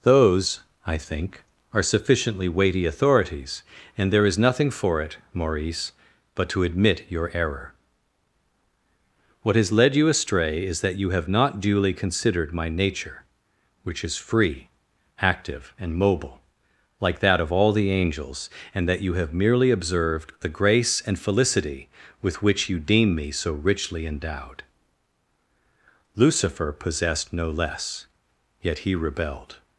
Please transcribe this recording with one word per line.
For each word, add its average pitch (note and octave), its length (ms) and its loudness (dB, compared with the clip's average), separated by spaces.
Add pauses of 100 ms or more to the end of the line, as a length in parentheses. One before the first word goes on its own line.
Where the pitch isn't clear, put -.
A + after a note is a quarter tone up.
Those, A2 580 6 (240)
I D#2+ 120 -2
think, - 460 -8 (300)
are G#2 100 2
sufficiently G#2 680 0
weighty F#2 360 2
authorities, E2+ 760 0 (340)
and G2 160 0
there G#2 140 6
is F#2 120 2
nothing B2+ 340 2
for F2 280 -2
it, D#2 180 -8 (140)
Maurice, D#2+ 600 -4 (420)
but F#2 160 -2
to F#2+ 140 -2
admit F2+ 440 2
your E2 260 -4
error. D#2+ 420 -4 (1700)
What G#2 120 2
has G#2+ 160 2
led B2 240 4
you D3+ 120 4
astray F2 580 0
is F2 160 -4
that F#2+ 160 -2
you G2 140 -2
have F2 160 -2
not G#2 340 0
duly G2+ 320 2
considered F2 600 -2
my E2 140 -4
nature, F#2 580 -4 (580)
which F2 200 -8
is F2 140 -6
free, G2 520 0 (500)
active, - 600 -2
and E2 160 -6
mobile, F2+ 460 -2 (580)
like F2+ 200 0
that F#2 220 4
of D#2+ 100 -4
all G2+ 200 4
the G2+ 200 0
angels, D#2 580 -4 (240)
and F2 140 -2
that F2+ 140 0
you F2+ 120 -2
have E2 200 -2
merely A#2+ 360 2
observed E2 680 -2
the - 100 -6
grace G#2+ 560 2
and G2 140 -4
felicity G2 680 -2 (320)
with F#2 200 -4
which G2+ 280 0
you F2+ 100 -2
deem G#2 340 4
me D2+ 180 -6
so - 200 -4
richly D#2+ 540 -2
endowed. D2+ 580 -10 (1500)
Lucifer F#2+ 560 2
possessed E2 640 -4
no E2 160 -2
less, - 560 -6 (560)
yet D#2+ 180 -2
he F#2+ 160 0
rebelled." D#2 600 -6 (240)